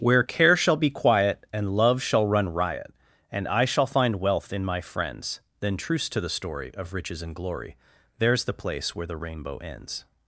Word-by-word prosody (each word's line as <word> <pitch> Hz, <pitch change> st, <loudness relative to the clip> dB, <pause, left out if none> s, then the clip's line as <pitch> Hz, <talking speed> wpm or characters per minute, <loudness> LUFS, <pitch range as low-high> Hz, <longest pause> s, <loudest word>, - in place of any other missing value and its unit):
Where 125 Hz, +1 st, +6 dB
care 165 Hz, +7 st, +7 dB
shall 170 Hz, -3 st, +4 dB
be 150 Hz, -2 st, +2 dB
quiet, 100 Hz, -6 st, +3 dB
And 100 Hz, -2 st, -3 dB
love 120 Hz, +4 st, +5 dB
shall 110 Hz, -5 st, +3 dB
run 105 Hz, -4 st, +1 dB
riot, 85 Hz, 0 st, -3 dB, 0.4 s
And 100 Hz, -1 st, -3 dB
I 120 Hz, +3 st, +4 dB
shall 135 Hz, +2 st, +3 dB
find 125 Hz, -7 st, +1 dB
wealth 100 Hz, 0 st, 0 dB
in 100 Hz, -1 st, -3 dB
my 90 Hz, -1 st, -2 dB
friends; 90 Hz, -, -5 dB, 0.2 s
Then 100 Hz, -1 st, -2 dB
truce 165 Hz, -, -2 dB
to -, -, -1 dB
the -, -, -5 dB
story, 65 Hz, -2 st, -5 dB
Of 95 Hz, -2 st, -9 dB
riches 85 Hz, -3 st, -6 dB
and 80 Hz, -1 st, -9 dB
glory; 90 Hz, 0 st, -7 dB, 0.4 s
There's 120 Hz, +1 st, +3 dB
the -, -, -2 dB
place -, -, -5 dB
where 85 Hz, -, -6 dB
the 85 Hz, -2 st, -7 dB
rainbow 80 Hz, -3 st, -9 dB
ends. -, -, -9 dB
100 Hz, 200 wpm, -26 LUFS, 90-125 Hz, 0.4 s, care